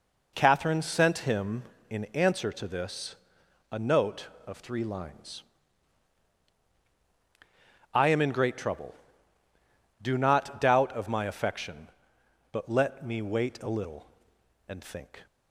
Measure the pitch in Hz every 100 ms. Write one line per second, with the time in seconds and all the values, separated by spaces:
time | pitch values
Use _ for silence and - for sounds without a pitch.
0 | _ _ _ - 139 139 165 160 160 -
1 | 165 170 135 107 98 117 123 - _ 110
2 | 107 147 185 180 110 - 98 90 92 -
3 | - - _ _ _ _ _ 110 113 156
4 | 104 - - - - 98 - 120 113 98
5 | 82 73 - - _ _ _ _ _ _
6 | _ _ _ _ _ _ _ _ _ _
7 | _ _ _ _ - _ _ _ _ 123
8 | 147 156 147 123 127 - 117 85 71 -
9 | _ _ _ _ _ _ _ _ _ _
10 | 131 127 135 139 - 107 131 127 135 120
11 | 104 110 104 - 107 - - 76 78 _
12 | _ _ _ _ _ 110 - 117 139 -
13 | 131 113 104 110 123 - 110 110 90 73
14 | - _ _ _ _ _ - 92 - 87
15 | 69 - - _ _